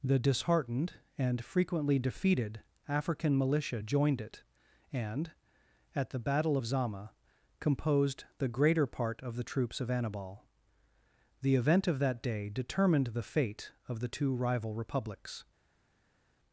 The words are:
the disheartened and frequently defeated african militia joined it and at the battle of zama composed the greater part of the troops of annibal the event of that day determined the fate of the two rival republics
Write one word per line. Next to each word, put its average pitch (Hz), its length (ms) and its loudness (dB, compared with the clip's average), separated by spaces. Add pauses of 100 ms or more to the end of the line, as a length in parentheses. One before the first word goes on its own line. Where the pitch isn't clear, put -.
the 135 160 4
disheartened 139 720 0 (220)
and 123 300 -2
frequently 151 540 2
defeated 123 600 0 (260)
african 147 500 0
militia 135 460 0
joined 139 400 2
it - 220 -12 (500)
and 127 400 -4 (600)
at 139 180 -2
the 127 100 -4
battle 143 360 2
of 123 120 0
zama 110 460 -2 (460)
composed 143 680 2 (120)
the 131 120 0
greater 151 360 4
part 113 360 -6
of 120 160 -6
the 123 60 -4
troops - 360 -2
of 120 100 -2
annibal 101 520 -4 (1000)
the 131 160 4
event 151 320 4
of 143 120 0
that 131 220 0
day 104 280 -4
determined 139 580 2
the 113 140 -2
fate - 500 -4 (160)
of 117 120 -4
the 120 100 -4
two 139 240 -2
rival 120 400 -2
republics 110 720 -6 (1080)